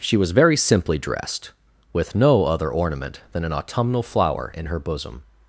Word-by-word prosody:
She 115 Hz, -, +2 dB
was 95 Hz, -4 st, +1 dB
very 160 Hz, -, +6 dB
simply 90 Hz, -, +4 dB
dressed, 70 Hz, -, -6 dB, 0.4 s
with -, -, -3 dB
no -, -, +5 dB
other 80 Hz, -1 st, -1 dB
ornament 75 Hz, -5 st, -4 dB
than 85 Hz, -1 st, -4 dB
an 80 Hz, -, -4 dB
autumnal 120 Hz, -, -2 dB
flower -, -, -1 dB
in 80 Hz, -1 st, -10 dB
her 85 Hz, +1 st, -5 dB
bosom. -, -, -8 dB
85 Hz, 175 wpm, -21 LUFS, 80-115 Hz, 0.4 s, very